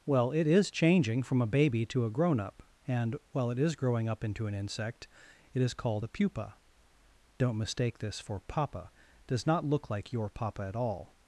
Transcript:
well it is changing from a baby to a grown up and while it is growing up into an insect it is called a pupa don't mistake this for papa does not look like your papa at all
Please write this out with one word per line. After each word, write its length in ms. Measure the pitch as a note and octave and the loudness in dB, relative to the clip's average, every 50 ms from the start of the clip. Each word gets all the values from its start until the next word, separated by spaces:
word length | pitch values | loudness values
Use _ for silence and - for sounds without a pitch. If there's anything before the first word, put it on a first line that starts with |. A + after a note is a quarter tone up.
| _ | _
well 260 | - C#3 B2+ A#2+ B2+ | 2 2 2 2 2
it 160 | D3 D#3+ E3+ | 0 2 4
is 240 | D3+ E3 G3+ G3 - | 6 6 6 4 2
changing 520 | - - E3+ E3 F3+ F#3 C3+ G#2+ A2+ C3 B2 | 0 4 4 6 6 6 4 2 0 -2 0
from 180 | - C3+ B2+ | 2 2 2
a 60 | A#2+ | 2
baby 380 | G#2+ A#2 C#3 D3+ D3+ A2+ A2+ A2+ | 4 4 4 4 4 2 0 -2
to 180 | - - B2+ A#2 | 0 0 0 0
a 40 | A2+ | 0
grown 300 | G#2+ C#3 E3+ F3 D#3 A2+ | 0 0 2 2 2 0
up 240 | G2 - - - - _ _ _ _ | 0 -4 -10 -16 -20 _ _ _ _
and 280 | - B2 A#2+ A#2 A2+ A#2 - _ _ | -4 -2 0 0 -2 -2 -6 _ _
while 200 | - C#3+ B2 A#2+ | -4 -2 -2 -2
it 80 | A#2+ B2 | 0 0
is 160 | D3 E3+ D3 | 0 0 0
growing 340 | - C3 B2+ A#2+ A#2 A2+ A2+ | 0 0 0 2 2 0 -2
up 140 | A2 - - | -2 -4 -4
into 240 | G#2+ G2+ - A2 | -6 -4 -4 -4
an 60 | G#2 G2+ | -4 -4
insect 540 | G2+ G2+ G2+ - - G#2+ A2+ - _ - _ - - - - - - - - - | -4 -6 -6 -6 -6 -6 -8 -8 _ -20 _ -20 -20 -20 -20 -20 -20 -20 -6 -2
it 80 | B2+ | 0
is 120 | B2+ A#2+ - | 0 0 -2
called 320 | - - B2 G#2+ G#2+ A2 | -4 -4 -2 -2 -2 -4
a 40 | |
pupa 480 | A2+ - - G3+ F#3+ - - G2+ G2+ - - _ - _ _ _ _ _ _ _ _ _ _ _ _ _ | -6 -2 0 0 0 0 -4 -8 -8 -12 -20 _ -20 _ _ _ _ _ _ _ _ _ _ _ _ _
don't 200 | _ B2+ B2 A2 | _ 0 0 2
mistake 420 | G#2+ A2+ - - - B2+ A#2 - - | -2 -4 -4 -2 -2 -2 -2 -2 -4
this 200 | - G#2 - - | -8 -8 -8 -8
for 200 | - - G#2+ F#2+ | -8 -8 -8 -8
papa 520 | _ - - D#3+ D3 - - F#2+ E2 - _ - - - - - - | _ -6 -2 -2 -2 -2 -6 -12 -14 -14 _ -20 -20 -20 -20 -20 -4
does 180 | - C3+ A#2+ - | -2 -2 0 2
not 200 | D#3+ D#3+ E3+ - | 2 2 2 2
look 240 | C#3+ D3 C#3+ - - | 0 0 0 0 -4
like 240 | G#2+ G#2 - - - | -6 -6 -4 -4 -4
your 160 | A#2 G#2+ G2+ | -4 -4 -4
papa 340 | _ - A#2 G#2 - - G2+ | _ -4 -6 -4 -4 -6 -8
at 120 | F#2+ F#2+ | -6 -4
all 380 | A2+ B2 A#2 G2 E2+ - - - _ _ | -2 -2 -2 -4 -6 -10 -16 -20 _ _